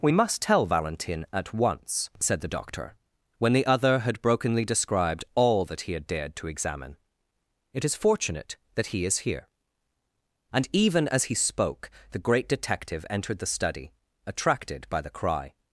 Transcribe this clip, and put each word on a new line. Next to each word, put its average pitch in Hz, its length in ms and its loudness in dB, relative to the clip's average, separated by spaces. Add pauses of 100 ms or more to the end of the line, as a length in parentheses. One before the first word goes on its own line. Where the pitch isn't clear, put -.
"We 151 100 4
must 208 320 2
tell 190 240 4
Valentin 80 680 -2
at 95 200 -4
once," 110 560 0 (120)
said 95 180 0
the 80 160 -6
doctor, - 400 -10 (440)
when 117 120 4
the 131 160 4
other 131 340 4
had 113 200 -2
brokenly 117 440 2
described 90 600 0 (100)
all 117 300 4
that 80 180 -8
he 92 100 -6
had 78 140 -6
dared 76 300 -4
to 82 100 -8
examine. 71 500 -6 (760)
"It 131 100 -2
is 151 140 -2
fortunate 208 600 -2 (180)
that - 200 -2
he 90 100 0
is - 200 0
here;" 80 240 -4 (1040)
and 131 180 0
even 175 380 4
as - 160 0
he 117 100 -4
spoke - 560 -2 (200)
the 98 140 -6
great 120 220 4
detective - 640 -2
entered 98 280 -4
the - 140 -4
study, 71 380 -4 (340)
attracted - 640 -2
by 80 120 -2
the 73 100 -12
cry. 78 420 -2 (200)